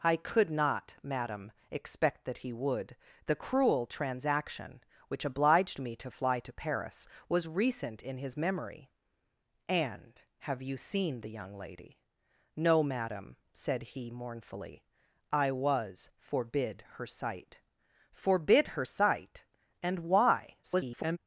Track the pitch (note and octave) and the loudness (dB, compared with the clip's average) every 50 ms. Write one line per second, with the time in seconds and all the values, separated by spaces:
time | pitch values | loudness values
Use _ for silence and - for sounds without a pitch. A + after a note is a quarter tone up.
0 | - E3 E3 D#3+ - - - A#3 G#3 E3 D#3 D3+ D3+ C#3+ A#2+ G2 - - - - | 4 2 2 2 -2 2 4 4 4 4 2 2 2 2 2 0 -4 -8 -16 -12
1 | - C#3 C#3 B2+ A#2+ A2+ G#2+ G2+ G2 A2+ _ _ _ _ - - - - - - | -8 -4 -2 -2 -2 -4 -6 -8 -10 -14 _ _ _ _ -8 -6 -4 -6 -2 2
2 | E3 D3 - _ _ - A#2+ - - B2+ A#2 A2+ C3 C#3 B2+ A2 F#2+ - - _ | 2 2 2 _ _ -8 -8 -6 -6 -8 -6 -4 -2 -2 0 -2 -4 -8 -12 _
3 | - - - - _ - D3+ - - - B3+ C4+ C4+ A#3 D#3 B2+ A#2+ - - - | -20 -20 -20 -12 _ -2 -2 -2 0 0 2 4 6 6 4 4 0 -4 -4 -4
4 | D3+ C3+ B2+ C3 C3 D3 C#3+ D3 - - - - - - B2+ B2 _ _ _ _ | -4 -4 -4 -2 0 2 2 2 0 -4 -10 -10 -10 -12 -14 -18 _ _ _ _
5 | - _ C3+ C3+ - C#3+ C3 C#3+ D3 D3 D#3+ F3+ F#3+ F#3 - - C3 A#2+ A#2 - | -10 _ -6 -4 -4 -4 0 4 6 8 8 6 6 2 -4 -6 -6 -6 -6 -8
6 | - B2+ - - C3 B2+ B2+ B2 - - - - - D#3 C#3 A2 F2+ - - - | -10 -12 -6 -2 0 0 0 0 -4 -8 -12 -8 -4 -2 -2 -2 -2 -4 -8 -8
7 | - - - - - _ E3+ F3 D#3+ E3 D#3+ F3+ A3+ C4 - - - A#2+ A2 - | -10 -10 -12 -20 -4 _ 0 0 0 0 -2 2 2 2 2 0 -4 -8 -8 -8
8 | - B2+ C3 B2+ C#3+ C3+ B2+ D3+ D#3 F#3 G3 E3 A#2+ G2+ D#2+ - C3+ _ _ _ | -8 -8 -8 -6 -6 -6 -4 -2 -2 0 0 -2 -4 -6 -10 -14 -18 _ _ _
9 | _ _ _ _ _ _ _ _ _ _ _ _ _ - F#3 F3 D3+ A#2+ G2+ F#2+ | _ _ _ _ _ _ _ _ _ _ _ _ _ 0 0 0 0 0 -4 -10
10 | F#2+ A2+ A#2+ - - _ _ _ - - C3+ B2 C3 C3 C3+ C3 - - - G3 | -16 -18 -20 -20 -20 _ _ _ -6 -6 -4 -4 -4 -6 -4 -4 -4 -2 0 0
11 | G3 E3 C3+ A#2+ G#2+ A2+ G#2+ A2 F#2+ F#2+ G2+ G2 F#2+ E2 F#2 - - - - _ | 0 0 -2 -4 -6 -8 -8 -8 -10 -10 -10 -10 -10 -10 -12 -14 -16 -18 -20 _
12 | _ _ _ _ _ _ _ _ _ _ _ D#3 D#3+ E3+ E3 D#3+ D3+ C#3+ C3 B2 | _ _ _ _ _ _ _ _ _ _ _ 2 4 6 6 6 4 2 0 -2
13 | A#2 A2+ A2 G2 F#2+ A2+ B2 _ _ _ _ - - - C3+ B2 B2 - - C3+ | -4 -4 -6 -10 -10 -14 -18 _ _ _ _ -4 -2 -2 -2 -2 -4 -8 -10 -10
14 | A#2+ A#2 A#2 B2 A#2+ A#2+ A#2 A#2 - - - G2+ F2+ E2+ D2+ - _ _ _ _ | -8 -8 -8 -8 -8 -8 -8 -10 -10 -10 -10 -10 -10 -10 -12 -18 _ _ _ _
15 | _ _ _ _ _ _ - D3 C#3+ C#3 C3+ B2+ C3+ C#3+ C#3 B2+ A2+ G2 F#2 - | _ _ _ _ _ _ 2 2 4 2 2 2 2 2 2 2 0 -2 -4 -6
16 | - - _ _ - - - C3 A#2+ A#2 - C#3+ B2+ A2 G#2 - - - - - | -6 -6 _ _ -8 -2 -2 -2 0 0 0 0 0 0 -4 -10 -16 -18 -10 -10
17 | - - - - C#3 A#2+ G2+ F#2 - _ - - _ _ _ _ _ _ _ _ | -6 -4 -4 -2 -2 -4 -4 -6 -10 _ -16 -16 _ _ _ _ _ _ _ _
18 | _ _ - - - F#3+ F#3+ F3 D#3 C#3+ G#3+ C#4+ D4+ - - D3+ B2+ - - - | _ _ -20 -2 2 4 4 4 6 8 6 6 6 4 -4 -4 -4 -4 2 2
19 | G3+ G3+ C3+ E2+ F2+ _ _ - - _ _ _ _ _ _ _ - F3+ F#3+ F3 | 4 4 4 0 -4 _ _ -20 -20 _ _ _ _ _ _ _ -4 -2 -2 -2
20 | E3 E3+ F3+ G3+ A#3+ B3 D#3 G#2+ - - - _ - - - F#3 D#3+ B2 A#2 - | 0 2 4 4 6 4 2 2 -2 -14 -20 _ -6 0 0 0 0 0 -6 -4
21 | - D#3+ E3+ - _ | -2 -2 -2 -2 _